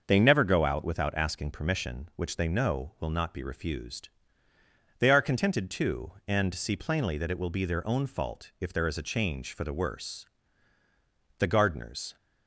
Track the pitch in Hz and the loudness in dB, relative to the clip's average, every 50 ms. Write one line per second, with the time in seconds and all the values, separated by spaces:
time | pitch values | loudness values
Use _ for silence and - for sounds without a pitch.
0 | _ - 98 98 110 135 147 147 120 87 95 85 78 71 69 73 69 78 82 - | _ 4 6 8 8 8 8 6 6 4 4 4 4 2 0 0 -2 -2 -2 0
1 | 78 73 - 80 80 76 - - 76 73 - - 73 82 92 - - 69 62 64 | -2 -2 0 0 -2 -2 -2 -4 -6 -6 -6 -2 -2 -2 -2 -2 -4 -6 -8 -8
2 | 69 - _ - 85 - - - 85 82 85 110 135 110 73 65 65 78 _ _ | -12 -12 _ -6 -4 -4 -2 -2 0 0 0 0 0 0 0 -2 -4 -10 _ _
3 | 80 80 78 85 85 85 - 73 65 67 67 - - 82 73 62 57 58 - - | -4 -2 0 0 -2 -2 -4 -8 -8 -8 -8 -6 -6 -4 -4 -4 -8 -10 -14 -14
4 | - - _ _ _ _ _ _ _ _ _ _ _ _ _ _ _ _ _ _ | -16 -18 _ _ _ _ _ _ _ _ _ _ _ _ _ _ _ _ _ _
5 | 120 131 139 143 135 - 131 120 - 202 - 117 95 90 - - 165 107 69 58 | 6 6 6 6 6 2 0 2 2 0 0 0 -4 -4 -4 -2 -2 -2 -2 -4
6 | 60 - - - _ - 101 101 98 92 85 - - - 104 - - - 160 156 | -8 -12 -14 -14 _ 0 2 2 2 2 0 -2 -4 -4 -4 -4 -2 -2 -2 0
7 | 135 90 78 73 82 80 90 73 90 87 85 95 95 82 85 82 - 107 120 131 | 0 0 -2 -2 -2 -2 -2 -2 -4 -2 -2 -2 -2 0 -2 -2 -2 -2 -2 -2
8 | 139 131 - - 69 58 57 _ - - _ _ 90 87 - 82 82 82 73 82 | -2 -4 -4 -4 -4 -4 -6 _ -16 -20 _ _ -8 -4 -2 0 0 0 -2 -4
9 | 78 - - 117 110 87 71 65 64 - - - 80 73 71 80 90 67 50 - | -8 -4 -2 -2 -2 -2 -2 -4 -8 -12 -8 -6 -6 -6 -2 -2 -2 -4 -4 -8
10 | - - - - - _ _ _ _ _ _ _ _ _ _ _ _ _ _ _ | -12 -14 -14 -14 -16 _ _ _ _ _ _ _ _ _ _ _ _ _ _ _
11 | _ _ _ _ _ _ _ _ - 90 101 107 104 101 80 65 58 57 58 - | _ _ _ _ _ _ _ _ -2 2 4 4 4 4 2 -4 -12 -12 -12 -12
12 | - - - _ _ _ _ _ _ | -12 -12 -14 _ _ _ _ _ _